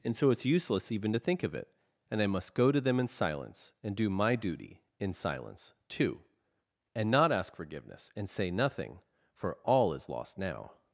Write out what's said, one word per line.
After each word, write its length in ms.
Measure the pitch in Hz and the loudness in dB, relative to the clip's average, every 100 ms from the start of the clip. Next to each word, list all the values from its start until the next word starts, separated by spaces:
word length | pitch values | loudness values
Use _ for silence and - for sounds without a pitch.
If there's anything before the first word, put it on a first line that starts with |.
and 120 | 120 | -2
so 140 | 113 143 | 4 4
it's 140 | 120 | 4
useless 460 | 127 175 - 98 - | 4 2 2 -2 0
even 220 | 110 110 | -2 0
to 80 | 117 | 0
think 240 | - 180 | 2 0
of 100 | 92 | 0
it, 140 | 73 - _ _ _ _ | -4 -10 _ _ _ _
and 120 | 110 | 0
I 60 | 101 | 2
must 280 | 95 - - | 2 -2 4
go 160 | 127 | 4
to 100 | 143 | 4
them 180 | 131 127 | 2 2
in 80 | 123 | 0
silence 640 | - 90 73 58 - - _ | 0 -2 -2 -8 -14 -20 _
and 120 | 107 101 | -6 0
do 140 | 107 | 0
my 260 | 95 107 123 | 2 2 2
duty... 480 | 101 78 - - _ _ | -2 -6 -10 -18 _ _
in 140 | 98 | -6
silence, 600 | 90 90 67 55 50 - _ _ | -2 -4 -4 -8 -14 -20 _ _
too... 340 | - 117 - _ _ _ _ _ _ _ 117 | -2 -2 -2 _ _ _ _ _ _ _ -4
and 160 | 107 | 2
not 200 | 131 160 | 4 4
ask 240 | 110 87 - | 2 -2 -8
forgiveness, 560 | 78 76 53 - - - | -10 -10 -14 -18 -14 -8
and 140 | 101 | -6
say 200 | - 92 | -2 -2
nothing... 520 | 92 135 - 58 92 _ _ _ | 2 0 -2 -10 -12 _ _ _
for 220 | _ 92 - | _ -6 -4
all 300 | - 131 101 | 2 4 4
is 160 | 71 - | 0 -6
lost 280 | 62 - - | -8 -8 -6
now!" 420 | 95 60 - - _ | -6 -6 -12 -20 _